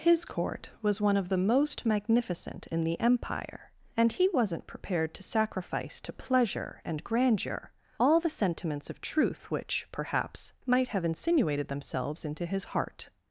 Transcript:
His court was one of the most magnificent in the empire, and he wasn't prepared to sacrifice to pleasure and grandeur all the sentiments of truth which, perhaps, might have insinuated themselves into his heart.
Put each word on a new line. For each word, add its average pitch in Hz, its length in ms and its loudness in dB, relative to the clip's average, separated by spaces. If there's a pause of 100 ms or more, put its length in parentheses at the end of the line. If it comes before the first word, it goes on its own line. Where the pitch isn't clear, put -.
His 339 240 6
court - 460 -4 (100)
was 208 180 2
one 202 160 4
of 190 140 0
the 185 80 2
most 240 480 2
magnificent 220 840 0
in 165 120 0
the 165 160 0
empire, - 720 -2 (240)
and 226 160 4
he 359 180 2
wasn't 233 360 0
prepared - 480 -4
to - 80 -12
sacrifice - 800 -4
to - 100 -10
pleasure - 720 0
and 151 200 -4
grandeur 226 680 0 (280)
all 302 200 6
the 330 80 0
sentiments 170 640 0
of - 100 -8
truth - 520 -2
which, - 400 -4
perhaps, - 600 -4 (120)
might 254 220 2
have 175 180 -2
insinuated 165 600 2
themselves 139 580 -4
into 156 220 -2
his 190 160 -2 (100)
heart. - 380 -4 (200)